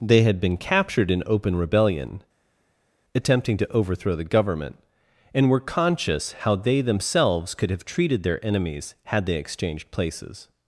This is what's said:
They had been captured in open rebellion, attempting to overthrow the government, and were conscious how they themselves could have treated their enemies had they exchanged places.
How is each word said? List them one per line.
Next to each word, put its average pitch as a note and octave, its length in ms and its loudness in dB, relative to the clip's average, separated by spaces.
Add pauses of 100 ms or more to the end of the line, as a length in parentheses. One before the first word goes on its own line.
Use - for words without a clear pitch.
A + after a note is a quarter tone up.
They A2+ 200 6
had G2+ 180 2
been F2+ 160 0
captured F#3 540 0
in F2+ 160 2
open G#2 280 0
rebellion, F2 680 0 (920)
attempting B2+ 420 2
to G2 160 -2
overthrow F#2+ 420 0
the E2 120 -6
government, E2 500 0 (560)
and C3+ 160 4
were C3 240 0
conscious E3 600 -2
how - 220 0
they B2 280 0
themselves G2+ 720 0
could - 160 -4
have F#2 160 -6
treated C#3 380 -2
their F2 200 -2
enemies F2+ 600 -4
had G2+ 240 -2
they F2 80 0
exchanged D#2 560 -6
places. - 560 -6 (200)